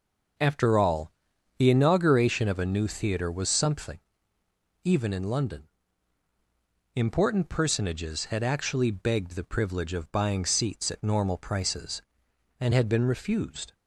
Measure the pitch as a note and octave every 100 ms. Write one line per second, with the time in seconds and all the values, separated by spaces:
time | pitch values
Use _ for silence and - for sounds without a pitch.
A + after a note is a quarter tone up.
0 | _ _ _ _ C#3+ - A#2+ G#2+ F#2+ D#2+
1 | D#2+ _ _ _ _ _ B2+ B2+ D3 F#3
2 | E3+ C3 A#2+ - G#2+ F#2 F#2 G2 G#2+ -
3 | A2 F2+ F2 F2 F#2 - D3+ D3 - D2
4 | _ _ _ _ _ _ _ _ F3 F3
5 | A2+ F#2+ F#2+ B2+ C3+ D2 D2+ _ _ _
6 | _ _ _ _ _ _ _ _ _ -
7 | A2+ D#3+ A3 G#3 E3+ - D#3 - G2 D#2+
8 | E2 D#2 - A2 A#2+ C#3+ - C3+ B2 G2+
9 | A#2 A#2 F2 F2 E2 - G#2 F2+ D#2+ F2
10 | D#2 G#2 G#2 G2 F2+ - A2 - - F#2+
11 | G#2+ G#2+ G2 F2+ - G2+ F#2 F2 - -
12 | _ _ _ _ _ _ B2 B2 A2+ A2+
13 | B2 B2 - G#3+ - - - _